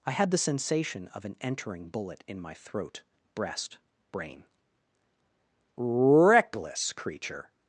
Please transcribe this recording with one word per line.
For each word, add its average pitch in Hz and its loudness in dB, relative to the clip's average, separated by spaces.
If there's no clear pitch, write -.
I 139 -4
had 185 0
the 185 2
sensation 147 -2
of 101 -12
an 101 -8
entering 104 -8
bullet 92 -8
in 95 -12
my 82 -12
throat, - -10
breast, - -6
brain." 76 -10
Reckless 127 4
creature! 71 -10